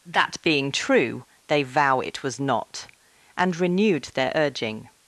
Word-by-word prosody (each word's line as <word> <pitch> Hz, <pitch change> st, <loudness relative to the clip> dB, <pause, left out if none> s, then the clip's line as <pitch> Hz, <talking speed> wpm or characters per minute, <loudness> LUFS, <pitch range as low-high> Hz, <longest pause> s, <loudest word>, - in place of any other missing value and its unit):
That 170 Hz, -, +1 dB
being 140 Hz, -4 st, +2 dB
true, 190 Hz, -, +1 dB, 0.2 s
they 150 Hz, -2 st, +2 dB
vow 135 Hz, 0 st, +3 dB
it -, -, -7 dB
was 135 Hz, -3 st, -5 dB
not, 140 Hz, -1 st, -3 dB, 0.5 s
and 180 Hz, 0 st, +1 dB
renewed 180 Hz, -, +1 dB
their 130 Hz, -1 st, 0 dB
urging. 120 Hz, -8 st, -2 dB
145 Hz, 140 wpm, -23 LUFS, 130-175 Hz, 0.5 s, vow